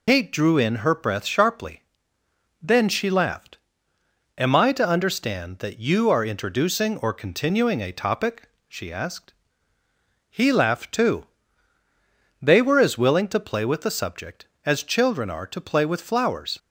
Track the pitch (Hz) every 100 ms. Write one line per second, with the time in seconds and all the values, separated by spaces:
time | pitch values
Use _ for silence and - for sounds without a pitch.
0 | - 269 185 - 160 156 113 113 131 160
1 | 110 101 - - 220 226 82 82 _ _
2 | _ _ _ _ _ _ 156 240 214 -
3 | 196 190 151 - _ - _ _ _ _
4 | _ _ _ - 131 143 233 277 208 170
5 | 185 - 113 95 87 92 104 101 117 196
6 | 226 135 110 98 101 101 175 - 214 202
7 | 113 - 98 90 147 208 240 160 92 90
8 | 101 110 226 226 _ _ _ - 90 87
9 | 160 - _ _ _ _ _ _ _ _
10 | _ _ _ - 262 240 117 117 - -
11 | 233 95 - _ _ _ _ _ _ _
12 | _ _ _ _ 131 190 254 277 196 -
13 | 123 160 202 214 - 107 113 160 220 -
14 | 92 - 85 - - _ - 143 - -
15 | 262 180 104 80 95 180 - 151 151 175
16 | - 233 240 85 71 - _